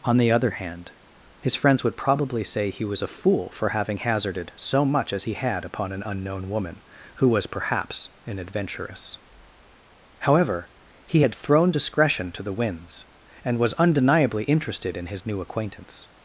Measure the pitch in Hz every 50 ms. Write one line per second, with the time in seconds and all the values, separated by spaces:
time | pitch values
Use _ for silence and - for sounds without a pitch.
0 | - 127 120 123 120 117 113 117 127 107 - - 98 85 85 87 87 - - -
1 | - - - - - - - - - 131 - - - 143 135 127 - 117 - -
2 | - 135 139 147 147 131 127 117 101 - - 107 104 101 92 - 113 101 101 95
3 | 101 - - - - 110 196 120 90 92 - - 110 101 - 107 101 107 104 98
4 | - 120 113 107 101 101 90 92 85 - - - - - - 135 147 135 147 139
5 | 117 - 101 98 - 113 101 - 131 123 101 90 82 90 - - 101 95 98 95
6 | 98 107 101 98 95 98 98 95 95 95 104 110 98 85 82 - - - - -
7 | - - - - 139 127 113 104 - - - 101 - - 123 101 - - - -
8 | - - - - _ 120 101 98 90 90 98 104 98 92 - - - - 101 -
9 | - - - - - - - - - - _ _ - - - - _ _ - _
10 | _ _ - _ - 139 143 170 180 123 92 85 - - _ - - - _ -
11 | - - - 160 143 120 110 - - - 147 156 170 180 156 151 - - - -
12 | 156 143 - - 92 90 - - 98 104 95 104 120 107 87 82 82 82 - -
13 | - _ _ _ _ - - - - 127 120 117 120 110 - - 170 175 160 139
14 | 127 131 151 165 143 117 110 107 107 - 151 160 - - 95 - - 92 82 87
15 | 87 87 101 92 - 113 104 98 87 - - 113 110 104 - - 90 - - -
16 | - - _ -